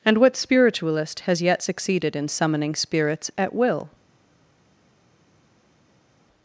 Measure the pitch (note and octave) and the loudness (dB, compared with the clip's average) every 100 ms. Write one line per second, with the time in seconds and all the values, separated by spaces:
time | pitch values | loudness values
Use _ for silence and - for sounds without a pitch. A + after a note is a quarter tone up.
0 | A3 A3 B3+ B3+ - B3+ B3 - D#3+ D#3 | 2 4 4 2 0 4 4 2 -4 -2
1 | D#3 - - E3+ F3 F3 - F3+ - F#3 | -4 -6 -2 0 0 0 -4 -6 -2 -2
2 | D#3+ D3 D3 - D#3+ D3+ D3 D#3 - D#3+ | -2 -4 -6 -2 0 0 -2 -4 -4 -2
3 | D3+ D#3 - - F#3+ G#3 B3 D#3 D3+ _ | 0 -4 -8 -6 -4 0 0 -2 -6 _
4 | _ _ _ _ _ _ _ _ _ _ | _ _ _ _ _ _ _ _ _ _
5 | _ _ _ _ _ _ _ _ _ _ | _ _ _ _ _ _ _ _ _ _
6 | _ _ _ _ | _ _ _ _